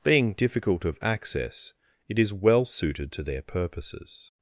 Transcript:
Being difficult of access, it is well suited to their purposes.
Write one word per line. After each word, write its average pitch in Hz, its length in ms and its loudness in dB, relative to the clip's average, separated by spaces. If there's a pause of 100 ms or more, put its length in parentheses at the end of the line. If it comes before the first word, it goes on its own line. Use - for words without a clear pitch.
Being 135 300 4
difficult 107 500 0
of 82 180 -2
access, - 720 -4 (340)
it 107 100 -2
is 107 160 4
well 110 320 4
suited 73 480 -4
to 76 120 -8
their 67 180 -4
purposes. - 880 -8 (100)